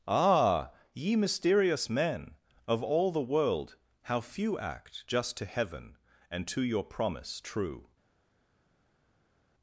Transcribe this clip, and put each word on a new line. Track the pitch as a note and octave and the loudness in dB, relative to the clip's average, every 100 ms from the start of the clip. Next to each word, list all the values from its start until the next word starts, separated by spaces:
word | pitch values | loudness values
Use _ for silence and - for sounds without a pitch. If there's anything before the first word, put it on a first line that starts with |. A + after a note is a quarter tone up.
| - | 0
Ah! | A2 F3+ F3 A2+ E2 C2+ - _ | 2 4 6 6 4 -2 -14 _
ye | - E3+ | -6 0
mysterious | A3+ G3+ - E3+ G3+ F#3+ D#3 - | 2 2 2 4 4 4 2 0
men, | A#2+ E3 G#2+ - - _ _ - | 0 0 -2 -8 -18 _ _ 0
of | A2+ | 0
all | A2 D#3 F#3+ | 2 2 2
the | D#3+ | 0
world, | B2+ D3+ C#3 E2+ C2 - _ _ | 0 2 2 0 -4 -14 _ _
how | - A#2+ | -4 -4
few | A#2+ - A3 F#3+ | -4 -4 -2 -2
Act | G2 B1+ - - - | -4 -8 -14 -18 -4
just | A#2+ A#2+ - | -2 -2 -8
to | G2 | -6
Heaven | - G2+ C#2 A#1 - _ _ _ | -2 -4 -4 -14 -20 _ _ _
and | F2+ F2+ | -6 -4
to | - | -2
your | B2 G#2+ | 0 -2
promise | - - A2 C2+ - - | -4 -2 -2 -2 -10 -12
true! | - A2 F2+ B1+ - _ _ _ _ _ _ _ _ _ _ _ _ _ _ _ _ _ | -8 -4 -4 -6 -16 _ _ _ _ _ _ _ _ _ _ _ _ _ _ _ _ _